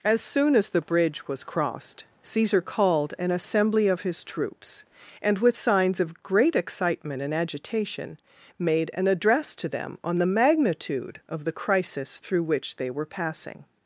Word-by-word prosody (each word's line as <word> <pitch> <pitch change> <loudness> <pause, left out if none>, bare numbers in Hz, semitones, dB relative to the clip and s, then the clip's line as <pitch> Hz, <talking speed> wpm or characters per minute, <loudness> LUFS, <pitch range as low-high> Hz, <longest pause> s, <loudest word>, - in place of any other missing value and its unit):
As 220 +2 +4
soon 285 +2 +2
as 215 -2 +4
the 175 - +1
bridge 165 0 0
was 135 -2 -6
crossed, - - -4 0.2
Caesar 220 -3 +2
called 175 -5 +1
an 180 0 -1
assembly 210 +4 +2
of 185 -3 +1
his 180 -4 -4
troops, - - -7 0.4
and, 205 0 +2
with 240 +3 +4
signs 190 -5 +3
of 165 -2 -3
great 240 - +4
excitement 165 -6 -2
and 145 +2 -3
agitation, 170 +4 -4 0.4
made 160 -2 +1
an 185 +2 +1
address 215 - +3
to - - -4
them - - -7
on 175 0 -1
the 175 - +3
magnitude 205 - +2
of 160 -2 -7
the 165 - -2
crisis 180 -7 -1
through 180 -2 -1
which 160 -1 -2
they 130 - -4
were 145 +4 -4
passing. 160 -1 -7
180 Hz, 165 wpm, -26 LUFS, 160-210 Hz, 0.4 s, As